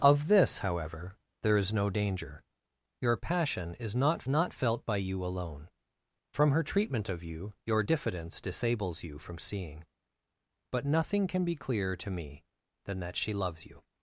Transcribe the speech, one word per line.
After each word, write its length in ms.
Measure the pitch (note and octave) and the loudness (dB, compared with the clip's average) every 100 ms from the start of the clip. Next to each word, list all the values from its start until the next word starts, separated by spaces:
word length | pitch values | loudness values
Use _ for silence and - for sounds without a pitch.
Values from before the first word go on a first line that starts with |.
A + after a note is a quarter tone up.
"Of 260 | C#3 C#3+ D3+ | 8 6 6
this, 300 | G3+ C3+ - | 6 6 2
however, 580 | G2 F2 D#2+ D#2+ F2+ - _ _ | 0 -2 -4 -6 -10 -12 _ _
there 140 | G#2+ G#2 | 4 4
is 140 | G2 | 4
no 200 | G#2+ G2+ | 2 2
danger. 520 | G2+ G#2 F#2 C#2 D2+ _ _ _ _ _ _ | 2 0 0 -4 -12 _ _ _ _ _ _
Your 160 | B2 A#2 | 0 0
passion 580 | - F3 D#3 - E2+ | 0 0 0 -2 -6
is 200 | E2+ A2+ | -6 -4
not 280 | A2+ C#3+ E3+ C3 | 2 2 0 0
not 260 | D3 G3 | 0 0
felt 320 | - A#2+ A#2+ | 0 0 0
by 100 | - | -2
you 300 | G#2 F#2+ F#2+ | -2 0 -2
alone. 440 | F2+ F#2 E2+ D2+ D2+ _ _ _ _ _ _ | -2 -2 -4 -6 -12 _ _ _ _ _ _
From 180 | - D3+ | 2 4
her 120 | D3 | 4
treatment 460 | D3+ G3+ A3 A#2+ G2+ | 2 0 0 -2 -2
of 120 | F2 | -4
you, 320 | E2 D#2+ G#2 - | -4 -6 -8 -10
your 180 | - A2 | 0 0
diffidence 580 | G#2 D#3+ A2+ F2+ E2 - | 2 0 0 -4 -6 -6
disables 640 | G2 - A#2 A#2 F#2+ E2 | -6 -2 0 0 -2 -4
you 140 | D#2+ D2 | -8 -10
from 220 | - F2 | -10 -6
seeing, 480 | - G2+ E2+ D#2 - _ _ _ _ _ _ _ _ | -4 -4 -6 -10 -16 _ _ _ _ _ _ _ _
but 140 | B2+ | -2
nothing 420 | C3+ D#3+ D#3 G3+ F#3+ | 2 2 2 0 2
can 180 | F#3 | 0
be 100 | F3 | 0
clearer 420 | D#3+ - A2+ F#2+ F#2 | -2 -2 0 0 -2
to 140 | - | -4
me 340 | F2+ D2+ D2 _ _ _ _ | -4 -6 -12 _ _ _ _
than 140 | - F#2+ | -8 -6
that 180 | F2+ - | -4 -4
she 160 | - | -2
loves 320 | G2+ F#2 E2 | 0 -2 -4
you." 200 | - - _ _ | -14 -18 _ _